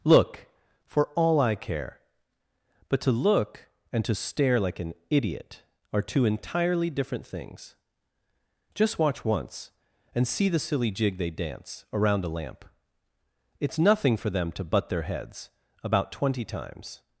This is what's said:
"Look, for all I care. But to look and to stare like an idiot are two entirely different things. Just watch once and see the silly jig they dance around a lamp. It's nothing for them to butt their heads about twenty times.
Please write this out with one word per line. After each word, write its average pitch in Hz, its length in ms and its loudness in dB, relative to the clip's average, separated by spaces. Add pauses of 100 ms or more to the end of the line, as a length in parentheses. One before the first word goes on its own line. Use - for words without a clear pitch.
"Look, - 440 6 (380)
for - 240 0
all 165 300 2
I 117 160 2
care. 76 460 -6 (880)
But 131 120 0
to 135 100 2
look 131 580 2 (240)
and 113 120 0
to 110 100 0
stare 131 440 0
like 92 200 -2
an 82 140 -6 (160)
idiot 110 540 -2 (300)
are 104 80 2
two 127 240 0
entirely 170 640 0
different 135 360 -4
things. - 500 -12 (1000)
Just - 260 0
watch 156 240 0
once 90 480 -4 (440)
and 120 120 2
see 196 220 0
the 170 100 0
silly 123 320 -2
jig 98 260 0
they 90 120 -2
dance 80 640 -8
around 104 320 2
a 85 40 -2
lamp. 78 360 -8 (920)
It's - 180 -4
nothing 160 400 4
for - 120 -2
them 87 240 0
to - 100 -6
butt 98 260 2
their 85 140 -2
heads 65 480 -8 (320)
about 101 280 0
twenty 131 340 -2
times. - 580 -12 (160)